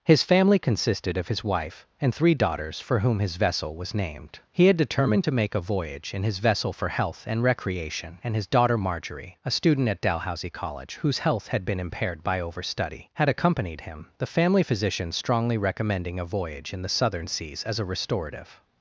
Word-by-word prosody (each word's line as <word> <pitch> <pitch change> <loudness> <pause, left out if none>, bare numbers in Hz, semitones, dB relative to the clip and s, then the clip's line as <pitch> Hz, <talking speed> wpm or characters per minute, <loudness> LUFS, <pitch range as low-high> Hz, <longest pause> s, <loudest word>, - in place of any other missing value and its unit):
His 160 -7 +8
family 190 +2 +7
consisted 125 - 0
of - - -3
his - - -2
wife, - - -3
and 135 -4 +2
three 165 +7 +5
daughters 80 - -1
for - - 0
whom 115 -4 +2
his 95 -4 -1
vessel 75 -2 0
was 90 +5 -7
named. 95 -8 -6
He 180 +1 +6
had 195 -3 +7
determined 150 +4 +2
to 155 - 0
make 110 -6 0
a 105 - +1
voyage 85 -7 -5
in 95 -1 -4
his 105 -3 0
vessel 110 +1 +2
for - - -4
health - - -3
and 110 +1 -1
recreation 90 -8 -1
and 115 -2 -3
his 105 -4 -2
daughter 120 -2 +4
Marjorie, 90 -1 -5
a - - -5
student 135 -1 +3
at 100 -3 -3
Dalhousie 90 -2 -2
College, - - -8
whose - - 0
health - - 0
had - - -2
been 100 -1 -2
impaired 85 -2 -4
by 95 +1 0
overstudy, 85 -1 -5
had 150 -2 +3
accompanied 130 - +1
him, 80 0 -14
the 130 - -2
family 180 +3 +4
physician 100 - -1
strongly 115 -1 +1
recommending 95 -3 -2
a 90 - -4
voyage 80 -4 -6
in 90 - -7
the 95 +1 -2
southern 85 -3 +1
seas 75 -4 -4
as 115 0 -3
a 110 - -1
restorative. 95 -1 -5
100 Hz, 200 wpm, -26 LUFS, 85-125 Hz, -, His